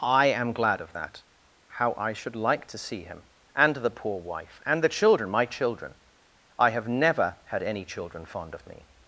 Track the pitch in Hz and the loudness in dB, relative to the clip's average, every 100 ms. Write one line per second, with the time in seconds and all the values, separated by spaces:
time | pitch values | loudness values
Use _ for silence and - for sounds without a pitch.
0 | 123 131 143 113 120 117 113 95 82 85 | 4 6 6 2 -2 0 0 0 -4 -10
1 | 78 - _ _ _ _ _ - 120 - | -10 -12 _ _ _ _ _ -2 -2 0
2 | 107 110 127 113 113 147 - 110 - 104 | -6 -6 -8 -2 0 0 -2 -14 -10 -10
3 | 82 82 - _ _ - 151 135 117 - | -12 -18 -20 _ _ 4 4 4 -2 -2
4 | 110 95 85 82 78 - 131 156 160 - | -6 -6 -6 -10 -10 -10 -2 2 2 4
5 | 214 180 101 107 120 - 123 110 69 - | 4 4 4 0 0 0 -2 -2 -12 -16
6 | _ _ _ _ _ - 120 113 110 123 | _ _ _ _ _ 2 4 4 -2 2
7 | 160 156 87 - - 101 90 104 90 - | 2 4 0 -2 -8 -4 -2 -4 -8 -10
8 | 85 82 80 98 82 82 - - - _ | -10 -10 -12 -10 -10 -14 -16 -20 -20 _